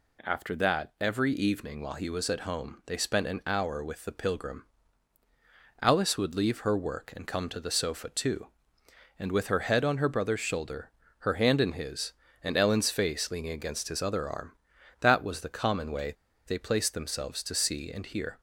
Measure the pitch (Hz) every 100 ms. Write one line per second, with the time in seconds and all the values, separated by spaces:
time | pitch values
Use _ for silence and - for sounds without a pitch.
0 | _ _ - 87 - 85 95 80 78 _
1 | 104 110 131 - 104 101 76 73 71 76
2 | 87 87 87 87 95 85 71 - - 87
3 | - 104 92 95 - 101 90 73 76 78
4 | - - 95 87 69 - - _ _ _
5 | _ _ _ _ _ - - - 117 160
6 | 196 - 95 90 104 117 107 104 87 -
7 | - - 95 92 90 87 85 - 85 80
8 | - - 135 95 - _ _ _ - -
9 | - _ 95 98 - 95 - 117 143 143
10 | 143 127 98 110 - 85 76 73 - _
11 | _ _ 107 87 117 139 107 82 71 -
12 | - _ _ _ 87 90 101 110 107 -
13 | 92 73 - 87 82 78 78 76 - 80
14 | 98 104 71 - - _ _ _ - _
15 | 123 123 - 82 - - 110 98 78 71
16 | 71 - _ _ - 92 - 110 - 85
17 | 73 - 69 - - - - 73 80 95
18 | - 107 78 -